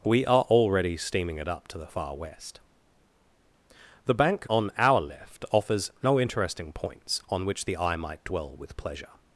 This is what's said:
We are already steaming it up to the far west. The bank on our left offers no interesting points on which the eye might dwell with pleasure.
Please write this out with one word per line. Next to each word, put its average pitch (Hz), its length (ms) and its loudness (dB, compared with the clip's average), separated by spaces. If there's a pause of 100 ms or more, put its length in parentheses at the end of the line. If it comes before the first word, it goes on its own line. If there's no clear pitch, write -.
We 117 220 4
are 127 180 6
already 95 540 4
steaming 85 400 -4
it 76 100 -6
up 87 220 -6
to - 80 -14
the 80 80 -10
far 73 320 -8
west. - 420 -14 (1500)
The 127 100 2
bank 165 320 2
on 110 300 2
our 123 240 6
left - 500 -12
offers 104 400 0 (120)
no 131 180 4
interesting 92 500 -4
points - 600 -8
on 95 160 -2
which 98 180 -4
the 90 140 -4
eye 87 180 0
might 78 260 -10
dwell 78 320 -6
with - 220 -16
pleasure. - 320 -12 (260)